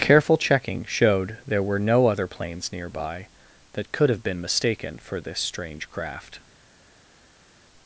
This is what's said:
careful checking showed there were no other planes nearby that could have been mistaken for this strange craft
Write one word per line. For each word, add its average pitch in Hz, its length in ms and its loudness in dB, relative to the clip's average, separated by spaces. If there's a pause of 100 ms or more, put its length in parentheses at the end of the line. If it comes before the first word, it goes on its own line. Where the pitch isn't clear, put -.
careful 151 360 6
checking 95 500 0
showed 104 500 2 (100)
there 104 140 0
were 101 160 0
no 117 300 4
other 101 180 2
planes 87 480 -8
nearby 85 540 -8 (480)
that 104 160 -6
could 147 180 4
have 107 140 0
been 90 180 -4
mistaken 87 640 -2
for 92 180 -8
this 80 180 -8
strange 80 500 -8
craft - 500 -10 (1500)